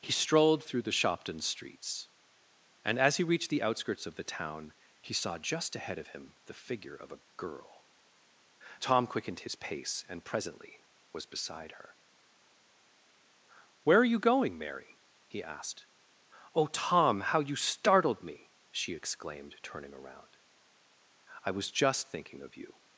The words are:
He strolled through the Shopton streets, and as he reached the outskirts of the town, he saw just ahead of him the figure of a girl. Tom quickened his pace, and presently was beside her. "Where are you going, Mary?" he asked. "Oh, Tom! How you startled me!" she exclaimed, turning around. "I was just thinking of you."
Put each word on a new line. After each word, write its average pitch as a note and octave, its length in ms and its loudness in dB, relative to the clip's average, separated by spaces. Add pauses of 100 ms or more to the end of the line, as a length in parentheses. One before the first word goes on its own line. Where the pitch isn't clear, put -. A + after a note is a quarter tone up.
He - 100 -6
strolled D#3 520 6
through B2 180 -2
the A2 100 -4
Shopton F2 480 0
streets, - 680 -8 (760)
and A2+ 140 0
as C3+ 200 4
he F3+ 60 2
reached E3 280 2
the D3 100 2
outskirts A2 460 -2
of E2+ 80 -10
the - 80 -10
town, D#2 500 -8 (280)
he - 120 -10
saw F2+ 240 -2
just D#3 380 -4
ahead F2 240 -6
of D2+ 100 -12
him C#2+ 360 -16
the - 80 -14
figure F#2+ 420 -10
of C2+ 160 -16
a D2 80 -12 (180)
girl. D2 500 -12 (920)
Tom B2 280 4
quickened G2+ 340 -6
his - 160 -8
pace, - 500 -8
and F2 180 -12
presently - 640 -8 (260)
was D#2+ 120 -8
beside D#2+ 480 -10
her. - 240 -20 (1900)
"Where E3+ 160 10
are A#3+ 120 6
you A3+ 80 2
going, A#3 380 4
Mary?" D2 420 -12 (280)
he G2+ 160 -8
asked. D2+ 420 -10 (720)
"Oh, D#3 120 4
Tom! D3 540 4
How D#3 200 2
you C#3+ 140 -2
startled F3+ 680 4
me!" D#2+ 280 -14 (200)
she - 220 -6
exclaimed, D2 680 -10
turning C#2+ 300 -12
around. C2+ 440 -18 (1080)
"I G2 60 -2
was G2 200 -4
just - 360 2
thinking C#2+ 340 -12
of C2+ 140 -16
you." - 260 -16 (180)